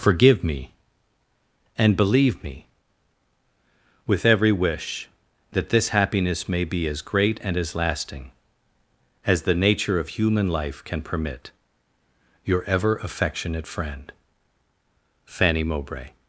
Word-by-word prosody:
Forgive 105 Hz, +5 st, +7 dB
me! 70 Hz, -6 st, -4 dB, 1.1 s
and 110 Hz, -3 st, +5 dB
believe 115 Hz, +5 st, +3 dB
me 65 Hz, -1 st, -12 dB, 1.4 s
with -, -, 0 dB
every 110 Hz, -1 st, +6 dB
wish 90 Hz, -2 st, -3 dB, 0.4 s
that -, -, -3 dB
this 115 Hz, -1 st, +4 dB
happiness 95 Hz, -4 st, +1 dB
may 90 Hz, -1 st, -1 dB
be 85 Hz, -1 st, -3 dB
as 75 Hz, 0 st, -4 dB
great 105 Hz, +5 st, 0 dB
and 95 Hz, -4 st, -4 dB
as 85 Hz, -2 st, -3 dB
lasting 75 Hz, -5 st, -4 dB, 1.0 s
as 90 Hz, -4 st, +3 dB
the 90 Hz, +1 st, +1 dB
nature 100 Hz, -1 st, +3 dB
of 80 Hz, -1 st, -5 dB
human 110 Hz, 0 st, +1 dB
life 75 Hz, -4 st, -4 dB
can -, -, -6 dB
permit, 80 Hz, -7 st, -7 dB, 0.9 s
"Your 90 Hz, -1 st, 0 dB
ever 100 Hz, +3 st, +1 dB
affectionate 80 Hz, -2 st, -4 dB
friend, 75 Hz, -4 st, -8 dB, 1.2 s
"FANNY 80 Hz, -3 st, +2 dB
MOWBRAY." 75 Hz, -3 st, -6 dB
90 Hz, 120 wpm, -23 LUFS, 80-105 Hz, 1.4 s, Forgive